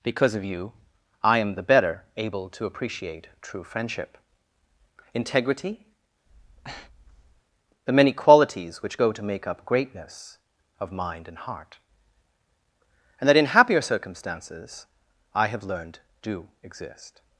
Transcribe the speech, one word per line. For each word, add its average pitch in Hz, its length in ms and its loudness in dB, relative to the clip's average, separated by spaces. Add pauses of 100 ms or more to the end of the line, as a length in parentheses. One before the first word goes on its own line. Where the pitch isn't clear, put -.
"Because 120 300 0
of 104 100 -6
you, 95 280 -8 (500)
I 113 160 6
am 104 160 0
the 92 160 -10
better 95 340 4 (120)
able 101 360 -6
to - 140 -8
appreciate 90 640 -8 (140)
true 92 240 -12
friendship, 113 520 -8 (960)
integrity, 131 680 -2 (2000)
the 123 60 -2
many 139 220 6
qualities 135 680 6
which - 160 -8
go 117 160 2
to 104 120 -10
make 101 240 -6
up 90 180 -8
greatness 120 760 -6 (400)
of 92 140 -8
mind 85 340 -8
and 85 120 -18
heart, - 400 -14 (1400)
and 135 100 2
that 143 80 8
in 151 100 6
happier 214 340 6
circumstances 90 1040 -8 (480)
I 107 140 2
have 104 160 -6
learned 85 340 -8 (240)
do 90 240 -6 (160)
exist. - 600 -18 (180)